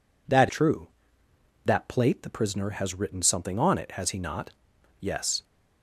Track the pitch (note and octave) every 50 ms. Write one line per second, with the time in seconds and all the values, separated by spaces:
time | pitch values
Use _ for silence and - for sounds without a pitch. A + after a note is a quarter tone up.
0 | _ _ _ _ _ - C3+ C3 B2+ - - - D3+ D#3+ A#2+ D#2+ - - _ _
1 | _ _ _ _ _ _ _ _ _ _ _ _ _ - G#2+ F#2 - - - C3
2 | - - - - - - - - A#2 G2+ F#2 G2+ G2 G#2 G2 - G2 F#2+ F#2 F#2
3 | G#2 - - F#2 F2+ - - F2+ F2 F#2 F2+ A2 C#3+ F#3+ D#3+ F2+ - - - -
4 | F#2 - - G2 F2+ D#2+ D#2+ G2 - - - _ _ _ _ _ _ _ _ _
5 | - F#2+ D#2+ - - - - - - _ _ _ _ _ _ _